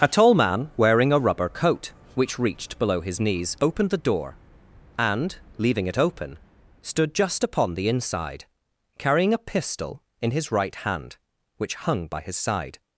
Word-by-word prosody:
A - - +9
tall 215 - +8
man 145 - +2
wearing 115 +4 +6
a 145 - +6
rubber 110 -8 +1
coat, - - 0 0.2
which 130 -1 0
reached 115 -7 -3
below 90 -2 +1
his 90 0 -5
knees, 95 -5 -1
opened 165 +8 +2
the 195 - +1
door, 145 -6 -2 0.6
and, 115 - 0 0.2
leaving 110 -4 +1
it 90 - -5
open, 150 - 0 0.4
stood 160 -1 -1
just 190 +5 +1
upon 90 - 0
the 95 +5 0
inside, 85 - -3 0.5
carrying 170 +10 +3
a 230 0 -2
pistol 195 -8 -4 0.2
in 115 - 0
his 150 -3 -3
right 100 -2 0
hand, - - -5 0.4
which - - -4
hung 85 - -2
by - - -7
his - - -6
side. - - -3
120 Hz, 165 wpm, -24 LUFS, 95-160 Hz, 0.6 s, A